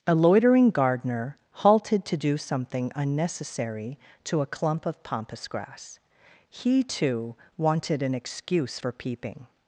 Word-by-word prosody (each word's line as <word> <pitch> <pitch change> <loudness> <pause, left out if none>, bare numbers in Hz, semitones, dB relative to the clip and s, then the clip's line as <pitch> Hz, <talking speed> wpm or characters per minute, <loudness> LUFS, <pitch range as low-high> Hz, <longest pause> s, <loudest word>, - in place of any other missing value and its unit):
A 170 - +5
loitering 230 +9 +7
gardener 130 - -1
halted 210 -1 +4
to 175 - -2
do 145 -1 0
something 130 -4 -4
unnecessary 140 -6 -4 0.2
to 160 -4 -1
a 140 - -3
clump 160 +2 -3
of 165 - -6
pampas 115 - -7
grass; 415 - -11 0.5
he, 260 +1 +2
too, 120 - -2 0.2
wanted 160 -1 0
an 130 -1 -1
excuse 130 +3 -3
for 125 -2 -5
peeping. 125 -1 -9
145 Hz, 130 wpm, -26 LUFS, 125-175 Hz, 0.5 s, loitering